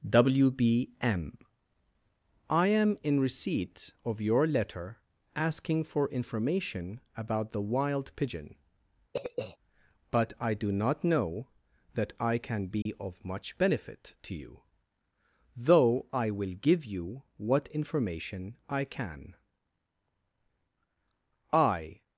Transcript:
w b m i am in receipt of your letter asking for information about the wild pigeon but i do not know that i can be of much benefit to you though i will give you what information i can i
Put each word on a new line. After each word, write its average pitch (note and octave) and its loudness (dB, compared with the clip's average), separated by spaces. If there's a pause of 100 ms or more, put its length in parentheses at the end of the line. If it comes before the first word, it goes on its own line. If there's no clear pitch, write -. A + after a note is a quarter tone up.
w C3+ 6
b A#2+ 2
m F#2+ 0 (1120)
i E3+ 4
am G#3 4
in C#3+ 2
receipt C3 -2 (100)
of A2 -2
your A2+ 4
letter G#2+ -2 (380)
asking D#3+ 0
for D3 -2
information A#2 -4 (140)
about A2 -2
the G#2+ -2
wild C3+ -2
pigeon E2+ -6 (1600)
but A#2 0
i A#2 0
do G#2 -2
not G#2+ 0
know A#2+ -2 (480)
that G#2+ -2
i A#2 0
can G#2 -4
be G#2 -4
of G2 -10
much F#2 -8
benefit - 0
to F#2 -10
you B1+ -14 (960)
though B2+ 6
i A#2 0
will G2 -4
give D3+ 2
you G2 -8 (120)
what B2+ 0
information G#2 -4 (140)
i C#3 -2
can D#2+ -10 (2250)
i F#2 0 (140)